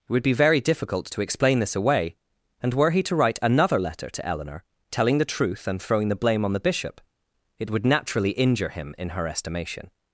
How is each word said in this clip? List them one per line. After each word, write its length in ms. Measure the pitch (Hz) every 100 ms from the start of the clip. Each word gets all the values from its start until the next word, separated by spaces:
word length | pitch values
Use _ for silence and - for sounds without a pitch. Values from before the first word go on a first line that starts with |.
| -
It 40 |
would 100 | 123
be 100 | 135
very 260 | 123 151 151
difficult 460 | 135 160 - 95 -
to 100 | -
explain 380 | 104 - 135 131
this 160 | 104 98
away; 400 | 110 131 85 - _ _ _ _
and 120 | 123
were 180 | 127 156
he 120 | 175
to 120 | 180 165
write 240 | 117 -
another 380 | 117 131 180 110
letter 300 | 87 - 64
to 160 | - 82
Eleanor, 380 | 78 71 76 _ _ _
telling 260 | - 117 143
the 80 | 151
truth 420 | - 110 92 -
and 140 | 95
throwing 280 | - 110 104
the 60 | 101
blame 280 | 117 110
on 100 | 104
the 60 | 98
bishop, 420 | 180 180 - - _ _ _ _ _ _
it 100 | 107
would 160 | 107 117
naturally 460 | 147 - 117 98
injure 380 | - 131 117 85
him 260 | 85 73 -
in 120 | 90
her 180 | 87 82
estimation. 640 | 76 - 85 82 - - _ _